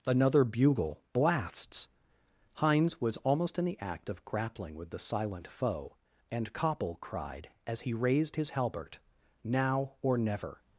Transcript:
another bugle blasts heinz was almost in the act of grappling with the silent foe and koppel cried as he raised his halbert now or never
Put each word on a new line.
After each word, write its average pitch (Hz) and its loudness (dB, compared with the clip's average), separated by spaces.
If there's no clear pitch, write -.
another 135 6
bugle 117 2
blasts 135 0
heinz 156 4
was 113 0
almost 156 0
in 175 0
the 180 -4
act 90 -6
of 95 -10
grappling 107 -4
with 82 -10
the 90 -8
silent 104 -4
foe 82 -4
and 117 -4
koppel 127 -2
cried 73 -8
as 117 -4
he 123 -4
raised 127 0
his 156 -2
halbert 107 -4
now 131 0
or 131 2
never 104 -2